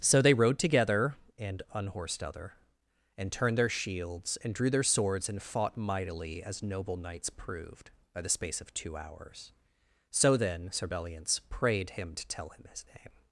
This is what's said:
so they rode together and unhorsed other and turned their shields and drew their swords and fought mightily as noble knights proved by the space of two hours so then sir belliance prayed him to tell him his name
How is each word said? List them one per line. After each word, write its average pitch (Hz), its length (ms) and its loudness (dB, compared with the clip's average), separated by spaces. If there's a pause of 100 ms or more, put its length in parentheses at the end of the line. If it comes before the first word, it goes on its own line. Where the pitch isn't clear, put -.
so - 160 8
they 139 140 8
rode 117 240 6
together 123 560 4 (240)
and 98 240 -6 (140)
unhorsed 98 480 -4
other 82 300 -8 (640)
and 95 160 -4
turned 117 240 2
their 120 100 6
shields 90 680 -4
and 113 180 -4
drew 127 140 2
their 135 120 4
swords 98 460 2
and 101 160 -6
fought - 320 -2
mightily 87 680 -4
as - 220 -8
noble 95 320 -2
knights 87 340 -8
proved - 640 -12 (220)
by 87 80 -6
the 87 80 -6
space - 320 -4
of - 120 -18
two 80 220 -8
hours 78 560 -14 (580)
so 135 280 4
then 90 340 -2
sir - 160 -4
belliance 85 640 -4
prayed 104 420 0
him 85 220 -8
to - 140 -10
tell 78 220 -10
him - 200 -20
his - 160 -16 (100)
name - 140 -20 (220)